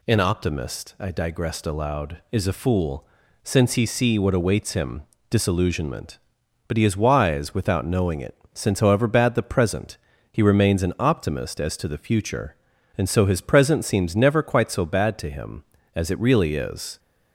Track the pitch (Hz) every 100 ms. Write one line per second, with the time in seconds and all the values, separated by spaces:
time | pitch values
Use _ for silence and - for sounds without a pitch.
0 | - 110 92 107 90 71 62 - - _
1 | 95 82 85 80 82 - 82 76 73 76
2 | 73 82 _ 117 95 - 135 107 78 67
3 | _ _ _ _ - 135 123 - 113 -
4 | 123 107 98 90 87 104 - 95 67 65
5 | - _ _ 113 - 87 90 82 76 55
6 | 50 - _ _ _ _ _ 113 107 95
7 | 117 139 95 71 71 98 87 85 67 90
8 | 90 76 60 _ _ - 110 98 107 101
9 | 117 120 120 113 - - 117 69 - -
10 | _ _ _ - 104 101 101 98 92 -
11 | 131 - - 67 64 - 76 - 80 71
12 | - 113 - 62 65 _ _ _ _ -
13 | 95 117 101 92 - 143 139 131 - 104
14 | 87 98 135 156 147 131 113 - 82 95
15 | 107 104 80 69 53 53 _ _ _ -
16 | 85 92 - 120 80 73 53 50 - -
17 | _ _ _